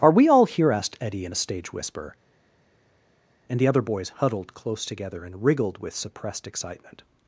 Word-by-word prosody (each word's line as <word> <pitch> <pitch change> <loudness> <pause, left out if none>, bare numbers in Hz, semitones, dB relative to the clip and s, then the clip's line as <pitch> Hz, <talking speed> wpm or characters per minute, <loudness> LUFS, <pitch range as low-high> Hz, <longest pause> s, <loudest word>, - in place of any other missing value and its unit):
"Are 155 - +10
we 255 - +8
all 265 -6 +9
here?" 160 -7 +3
asked 105 -3 -2
Eddie 100 -6 -6
in 90 - -10
a - - -11
stage 90 -3 -3
whisper; - - -8 1.3
and 125 -1 -2
the 130 - +4
other 135 -1 +4
boys 100 -5 -4
huddled 110 -10 -2
close 110 -2 -5
together, 95 -5 -9
and 95 +4 -15
wriggled 130 -10 +2
with - - -10
suppressed - - -8
excitement. - - -10
110 Hz, 180 wpm, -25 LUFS, 95-135 Hz, 1.3 s, Are